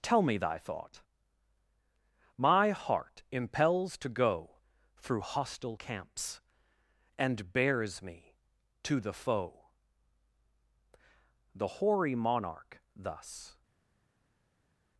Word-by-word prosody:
Tell 235 -2 +6
me 115 - +3
thy - - -1
thought: - - -10 1.4
my 190 +11 +7
heart 200 - -2
impels 155 +9 +2
to 140 - -5
go 120 - +1 0.4
Through - - -2
hostile 120 -3 -4
camps, 110 - -7 0.8
and 115 -9 -1
bears 125 -7 +2
me 85 -3 -16 0.5
to 145 -2 +2
the 105 -4 -5
foe." 80 - -3 1.8
The - - -4
hoary 195 -9 +4
monarch 115 -1 -2
thus. - - -11
130 Hz, 90 wpm, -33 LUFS, 110-160 Hz, 1.8 s, my